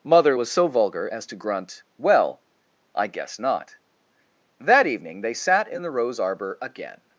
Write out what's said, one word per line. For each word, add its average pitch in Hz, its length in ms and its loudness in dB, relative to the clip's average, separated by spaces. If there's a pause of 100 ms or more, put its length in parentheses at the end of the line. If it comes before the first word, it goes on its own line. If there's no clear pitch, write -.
Mother 151 320 6
was 123 200 -2
so 175 160 2
vulgar 101 440 0
as 110 180 -10
to 107 100 -14
grunt, 95 480 -8 (120)
"Well, 131 460 2 (500)
I 104 140 -2
guess 85 320 -12
not!" 117 380 -4 (800)
That 226 280 4
evening 90 340 -6
they 113 120 -4
sat 196 360 0
in 175 140 -10
the 170 80 -6
rose 120 280 -2
arbor 95 420 -4
again. 82 400 -14 (180)